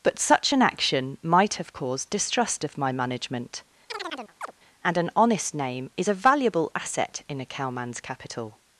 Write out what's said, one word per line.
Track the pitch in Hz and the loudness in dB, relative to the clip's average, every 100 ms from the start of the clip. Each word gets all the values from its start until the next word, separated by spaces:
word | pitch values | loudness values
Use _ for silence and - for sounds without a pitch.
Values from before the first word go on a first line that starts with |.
But | - - | 2 0
such | - 294 - | 4 4 4
an | 277 | 4
action | 226 - - 139 131 135 | 4 2 0 0 -2 -6
might | 165 175 208 - | 4 4 4 -2
have | 165 | -8
caused | - 131 127 - | -6 -4 -4 -4
distrust | 208 - - 220 - | -4 0 0 0 -2
of | 147 - | -6 -2
my | 135 | -2
management, | 131 123 123 - 123 127 - _ _ _ 440 359 285 214 _ - - _ _ | 0 -2 -4 -6 -8 -8 -14 _ _ _ -10 -8 -10 -12 _ -16 -16 _ _
and | 185 175 | 0 2
an | 170 | 2
honest | - 233 208 - | 4 4 4 -2
name | 147 131 127 131 - | -4 -4 -4 -8 -2
is | 185 | 0
a | |
valuable | 190 247 285 247 165 160 - | 4 4 4 2 2 0 -4
asset | - - - - - | -6 -4 -4 -6 -8
in | 139 | -8
a | |
cowman's | 127 - 131 123 120 120 | -8 -6 -4 -4 -8 -10
capital. | - 127 - - 113 - _ | -10 -12 -10 -10 -10 -14 _